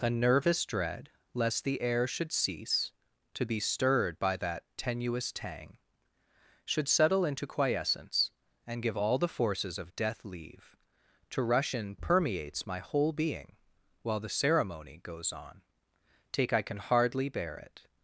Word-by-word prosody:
A 120 - +3
nervous 125 +8 +4
dread - - -4 0.2
lest 115 -2 +1
the 135 -1 -1
air 120 0 +1
should 160 +5 -3
cease - - +1 0.4
to - - -1
be 115 -2 -2
stirred 125 -6 +2
by 95 0 +1
that 85 -2 -4
tenuous 120 0 -2
tang, - - -9 0.9
should 150 -2 0
settle 185 +6 +6
into 145 -5 -2
quiescence - - +1 0.3
and 120 0 -6
give 115 -2 -1
all 105 +6 +2
the 175 - +2
forces 100 - -1
of 90 +1 -10
death 110 0 -3
leave 90 -6 -13 0.5
to 130 - -1
rush 125 +4 +2
in, 100 -4 -4
permeates 130 - +1
my 90 -1 -5
whole 145 - +1
being 155 0 -4 0.4
while 110 -2 -1
the 110 - -8
ceremony 85 - +1
goes 85 -1 -3
on; - - -14 0.7
take - - +1
I - - +5
can - - -8
hardly 125 +5 +2
bear 85 - -5
it. - - -18
120 Hz, 150 wpm, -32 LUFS, 100-135 Hz, 0.9 s, settle